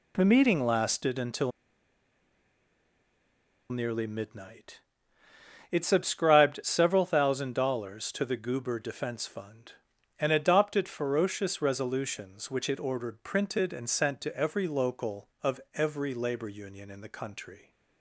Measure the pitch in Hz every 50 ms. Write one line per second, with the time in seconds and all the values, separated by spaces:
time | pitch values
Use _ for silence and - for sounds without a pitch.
0 | _ _ _ - 185 196 226 262 277 254 196 151 127 117 117 113 113 101 - -
1 | - 139 123 131 123 123 117 - 143 123 - _ _ _ _ _ _ _ _ _
2 | _ _ _ _ _ _ _ _ _ _ _ _ _ _ _ _ _ _ _ _
3 | _ _ _ _ _ _ _ _ _ _ _ _ _ _ 127 123 117 117 113 113
4 | 113 110 107 110 110 107 - 104 95 95 95 - _ - - - _ _ _ _
5 | _ _ _ _ _ - - - - - - - - _ - 175 170 - 202 175
6 | - - - - 165 160 151 151 147 139 - - - - - - 165 170 185 190
7 | 180 - - 151 143 139 135 131 139 131 120 127 131 135 131 117 104 95 98 110
8 | - - - - 123 117 127 110 110 120 127 135 123 127 120 113 110 117 - -
9 | 139 123 120 110 - - - 110 101 101 110 113 117 - - _ _ _ _ _
10 | _ _ _ - 151 151 156 151 139 175 175 196 208 - - 208 180 - - -
11 | 151 139 139 151 180 190 - - 202 180 - - 151 139 131 123 131 123 127 135
12 | 135 131 - - 101 95 98 - - - 131 127 - - 139 - - 131 131 123
13 | 117 117 110 _ _ - - 196 202 202 - - 185 180 175 131 120 120 - -
14 | 156 143 139 - - 147 - 131 143 156 - 202 190 165 147 139 127 123 123 -
15 | - 110 101 101 - _ _ _ - 139 131 - - _ _ - 156 151 147 143
16 | 143 139 127 120 120 120 123 113 117 107 101 104 101 98 98 98 101 101 98 101
17 | 104 107 - - 120 107 107 - - - 90 - - _ _ _ _ _ _ _